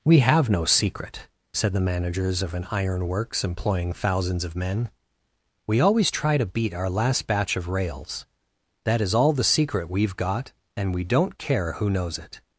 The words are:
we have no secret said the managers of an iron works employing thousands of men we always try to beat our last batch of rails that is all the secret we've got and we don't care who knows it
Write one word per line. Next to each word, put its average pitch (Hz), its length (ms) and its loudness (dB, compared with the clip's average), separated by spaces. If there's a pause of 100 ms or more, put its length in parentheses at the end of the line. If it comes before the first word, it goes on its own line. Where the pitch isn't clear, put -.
we 160 160 8
have 131 300 4
no 87 160 2
secret - 600 -2 (260)
said 98 200 0
the 98 60 0
managers 90 640 0
of 90 140 -4
an 90 160 -6
iron 95 360 -2
works 95 380 -4
employing 90 480 -2
thousands 92 520 -2
of 85 120 -8
men 95 320 -2 (800)
we 110 140 2
always 208 300 4
try 151 280 0
to 120 80 2
beat 110 260 -2
our 90 160 -4
last 110 380 0
batch 101 300 0
of 87 120 -4
rails 90 560 -4 (600)
that 113 180 2
is 95 120 0
all 139 200 4
the 127 100 0
secret 101 460 0
we've 98 260 0
got 95 360 -4 (220)
and 98 200 -2
we 90 100 -2
don't 147 320 0
care 90 380 -2
who 104 160 0
knows 90 280 -2
it - 220 -16 (180)